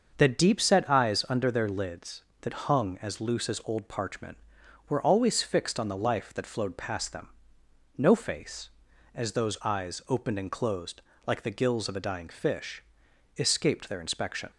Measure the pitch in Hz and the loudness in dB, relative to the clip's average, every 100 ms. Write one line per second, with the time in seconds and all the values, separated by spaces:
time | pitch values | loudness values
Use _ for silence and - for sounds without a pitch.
0 | _ - 143 120 180 226 - 190 - 139 | _ 4 4 6 4 6 6 4 6 4
1 | 117 104 - 127 127 120 110 98 95 87 | 4 2 0 2 2 2 0 0 -4 -6
2 | - - _ _ - - - 139 101 92 | -14 -16 _ _ -8 -6 2 2 2 -4
3 | 107 - 113 117 - 107 - 110 101 - | -8 -4 -2 -2 -2 -4 -4 -4 -4 -4
4 | 95 - 87 87 - - - - _ 147 | -4 -6 -14 -16 -20 -20 -20 -20 _ 0
5 | 135 202 240 - - 180 - - 110 98 | 4 6 4 0 2 0 0 -4 -4 0
6 | 113 107 - - - - 101 85 - 107 | 0 0 -2 -10 -6 -4 -4 -4 -6 -4
7 | - 85 - - - - _ _ _ - | -6 -10 -14 -20 -20 -20 _ _ _ 2
8 | 147 226 - 80 82 - - - _ - | 4 4 2 -8 -10 -14 -14 -20 _ -20
9 | - - 117 123 110 101 110 101 90 85 | -18 -6 -2 0 0 -2 -2 -2 -4 -10
10 | - 127 - 98 95 - 120 95 87 - | -2 -2 0 -4 -4 -2 -2 -2 -6 -16
11 | _ _ - 120 117 98 127 117 104 98 | _ _ -4 -2 -4 0 0 0 -4 -4
12 | 101 92 82 - 156 98 - - _ _ | -4 -6 -10 -2 -2 -2 -6 -14 _ _
13 | _ _ _ - 131 - 160 101 - 95 | _ _ _ -2 0 2 2 0 -4 -8
14 | 82 - 98 - - | -6 -4 -4 -6 -10